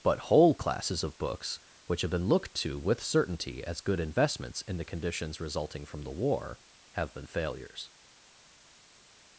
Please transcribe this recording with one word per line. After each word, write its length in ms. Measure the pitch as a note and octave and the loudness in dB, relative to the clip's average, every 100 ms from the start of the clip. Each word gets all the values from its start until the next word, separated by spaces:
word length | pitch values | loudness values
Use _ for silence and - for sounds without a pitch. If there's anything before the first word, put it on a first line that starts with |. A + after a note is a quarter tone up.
But 160 | - C#2 | 2 0
whole 360 | - B2+ E3+ | 6 8 10
classes 480 | - - - - F2+ | 6 0 -2 -2 -2
of 140 | D#2+ - | -4 -2
books 420 | D2 A1+ - - - - | -4 -4 -8 -10 -14 -20
which 160 | - F2 | -4 -2
have 100 | F2+ | 0
been 160 | F2 F2+ | 0 4
looked 260 | F3 - | 2 2
to 240 | - D#2 C#2+ | -6 -4 -2
with 240 | D#2 A#2 | 0 0
certainty 600 | - D#3 A2+ E2+ - C2 | 2 2 2 -2 -6 -6
as 160 | - E2+ | -6 -4
good 180 | - F#2 | -2 0
investments 640 | D#2+ F#2+ D3 - B1+ - | 0 2 2 0 -8 -8
in 140 | - F2+ | -6 -6
the 80 | |
conditions 540 | E2 F2 E2+ - D#2+ D#2 | -4 -4 -4 -4 -6 -6
resulting 460 | D#2+ D#2+ D2+ - | -4 -4 -4 -8
from 160 | D2 D2+ | -10 -8
the 100 | C#2+ | -8
war 480 | D2 C3+ G#2+ C2+ B1 - - - | -2 0 0 -4 -12 -18 -20 -8
have 200 | - D#2 | -4 -4
been 140 | C#2+ D2 | -6 -6
failures. 640 | - D#2+ C2 B1 - - - - - - - - - - - - - - - - | -2 -2 -4 -10 -14 -16 -18 -20 -20 -20 -20 -20 -20 -20 -20 -20 -20 -20 -20 -20